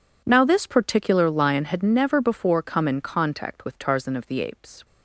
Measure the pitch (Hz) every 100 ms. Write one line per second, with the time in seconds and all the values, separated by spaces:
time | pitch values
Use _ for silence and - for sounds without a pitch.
0 | _ _ - 254 262 381 - 254 - 214
1 | - 185 165 151 143 143 147 180 202 233
2 | 277 294 247 220 185 165 - 170 156 135
3 | - 180 156 147 - - - - - 135
4 | 135 131 - 131 78 - - - _ _